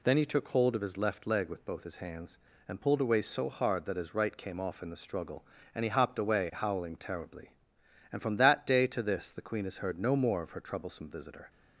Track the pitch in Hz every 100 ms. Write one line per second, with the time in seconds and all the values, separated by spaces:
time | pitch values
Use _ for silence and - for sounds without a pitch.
0 | - 143 147 147 - 131 123 110 98 92
1 | 104 - - 107 85 85 - 85 85 -
2 | 87 82 85 - _ _ - 98 143 143
3 | 127 110 104 - 135 - 120 92 90 90
4 | 82 107 107 - 101 90 92 - 85 85
5 | - 95 80 73 - - - - 113 113
6 | 123 - 104 107 87 - 107 98 85 82
7 | - 90 78 76 - _ _ _ _ -
8 | - 104 113 107 135 147 - 127 127 -
9 | 104 92 - - - 113 98 - 98 85
10 | 110 139 127 92 82 92 - 95 90 -
11 | 76 78 73 - - _ _ _